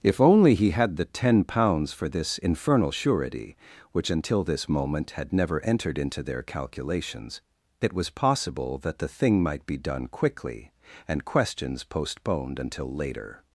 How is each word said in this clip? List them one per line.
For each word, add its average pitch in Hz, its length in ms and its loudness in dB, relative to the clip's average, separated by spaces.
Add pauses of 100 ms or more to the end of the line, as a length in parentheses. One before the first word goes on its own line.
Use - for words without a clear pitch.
If 101 160 4
only 165 360 10
he 98 160 4
had 98 260 0
the 85 80 0
ten 117 380 4
pounds 87 500 2
for - 160 -6
this 78 300 -4
infernal 92 520 2
surety, 65 640 -2 (360)
which - 180 -2
until 92 340 0
this 78 240 -2
moment 73 440 -2
had 69 200 -8
never 85 320 0
entered 95 360 -2
into 71 240 -4
their 64 180 -6
calculations, 67 1000 -8 (400)
it 113 120 -2
was 90 160 -2
possible 67 680 -2
that 80 180 -6
the 76 100 -4
thing 107 360 2
might 73 220 -4
be 73 120 -6
done 65 300 -6
quickly - 640 -6 (360)
and 76 160 -2
questions 67 600 -2
postponed 69 760 -4
until 64 340 -8
later. 62 500 -8 (160)